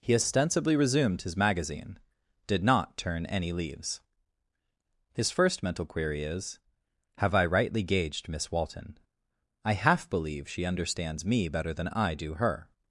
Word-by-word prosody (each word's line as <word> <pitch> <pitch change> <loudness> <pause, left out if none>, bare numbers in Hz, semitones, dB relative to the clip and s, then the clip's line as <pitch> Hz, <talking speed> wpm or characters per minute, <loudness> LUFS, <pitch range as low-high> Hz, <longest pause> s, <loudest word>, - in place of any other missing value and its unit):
He 120 - +4
ostensibly 155 +7 +3
resumed 135 -8 +3
his 90 -2 -7
magazine, 100 -6 0 0.5
did - - +1
not - - +4
turn 85 -2 -4
any 90 -4 -2
leaves. 85 -5 -5 1.1
His - - +1
first 185 +1 +3
mental 90 -2 -3
query 75 -1 -3
is, 85 +5 -6 0.6
"Have - - +2
I - - +7
rightly 110 -2 +2
gauged 90 -5 -1
Miss 80 0 -5
Walton? 85 -2 -5 0.7
I 105 - +2
half 165 - +4
believe 75 -3 -4
she 90 - -4
understands 85 -3 -3
me 110 -1 +2
better 80 +1 -3
than 85 +2 -5
I 100 -5 0
do 80 0 -8
her. - - -1
90 Hz, 150 wpm, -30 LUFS, 80-110 Hz, 1.1 s, I